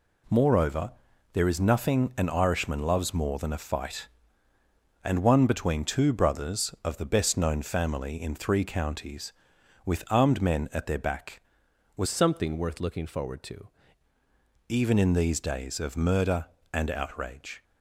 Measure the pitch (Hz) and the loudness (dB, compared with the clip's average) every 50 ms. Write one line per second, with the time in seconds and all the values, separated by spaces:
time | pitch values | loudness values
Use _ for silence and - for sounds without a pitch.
0 | _ _ _ _ _ - 104 113 135 147 127 92 80 73 69 78 87 120 - - | _ _ _ _ _ 0 2 4 4 6 4 4 4 2 0 -4 -6 -6 -10 -18
1 | _ _ _ _ _ _ _ 95 87 90 82 82 95 104 120 123 - 151 139 131 | _ _ _ _ _ _ _ 0 2 2 2 2 2 2 2 2 2 0 2 2
2 | 127 131 - - 92 85 80 85 92 92 90 - - - 76 73 73 80 90 92 | 0 0 0 -2 -2 0 2 2 2 2 2 0 -2 -4 -4 -4 0 0 0 0
3 | 90 - - 85 76 71 71 69 - 78 76 - - - - 67 65 - - - | 0 -2 -2 -2 -2 -2 -2 -4 -4 -4 -6 -6 -4 -6 -4 -4 -4 -8 -10 -12
4 | - _ _ _ _ _ _ _ _ _ _ _ _ _ _ _ _ _ _ _ | -16 _ _ _ _ _ _ _ _ _ _ _ _ _ _ _ _ _ _ _
5 | _ - 92 90 90 113 131 139 131 117 113 - - 90 80 76 76 - - 127 | _ -2 0 2 4 6 6 6 6 4 2 0 0 0 0 0 -2 -2 0 2
6 | 139 147 123 95 98 73 69 73 71 76 98 110 - - - _ - 85 80 - | 2 2 4 4 2 2 2 0 -6 -6 -4 -4 -6 -6 -8 _ -6 -6 -6 -4
7 | 80 69 - 107 95 - - 98 85 80 76 76 73 - - 87 85 78 76 67 | -4 0 0 2 2 2 0 2 2 2 0 0 -4 -2 -2 -2 0 0 -2 -4
8 | 67 69 78 82 82 80 76 - - - 101 98 98 - - 92 80 76 78 - | -6 -6 -8 -6 -6 -6 -6 -6 -2 0 0 0 0 0 -2 -2 -2 -2 -4 -6
9 | - 73 71 71 - - _ _ _ _ _ _ _ _ _ _ _ 95 87 - | -10 -12 -12 -12 -14 -16 _ _ _ _ _ _ _ _ _ _ _ -4 -4 -4
10 | - - 107 117 135 143 127 92 95 90 80 73 73 69 - 82 - - 78 69 | -2 0 2 2 4 4 2 2 2 2 2 0 -2 -4 -4 -6 -2 -2 -4 -2
11 | - 73 69 67 - - - - _ _ _ _ _ _ _ _ _ _ _ - | -2 -4 -6 -6 -10 -18 -20 -20 _ _ _ _ _ _ _ _ _ _ _ -6
12 | 98 - - - 170 165 160 - - 80 78 80 85 85 76 - 90 87 - 87 | -4 -4 2 2 2 2 2 0 -2 -4 -2 -4 -4 -4 -4 -4 -6 -6 -4 -6
13 | 80 76 - - 71 64 65 - - - - - - - _ _ _ _ _ _ | -8 -6 -6 -8 -8 -6 -10 -12 -14 -16 -16 -16 -18 -20 _ _ _ _ _ _
14 | _ _ _ _ _ _ _ _ _ _ _ _ _ _ 117 120 123 113 117 104 | _ _ _ _ _ _ _ _ _ _ _ _ _ _ -2 0 2 4 6 6
15 | 95 92 87 87 85 82 80 - - 80 67 65 65 67 - - 82 71 - 82 | 6 6 6 4 4 2 0 -2 -4 -4 -6 -6 -8 -8 -6 -6 -6 -4 -2 0
16 | 82 87 92 95 92 92 90 85 82 - _ _ _ _ - 82 80 76 76 71 | 2 2 4 2 2 2 0 -2 -4 -8 _ _ _ _ -4 -2 -2 -2 -2 -4
17 | 69 - - - 65 62 65 69 - - - - _ _ _ _ | -6 -6 -6 -10 -10 -10 -10 -16 -16 -16 -16 -16 _ _ _ _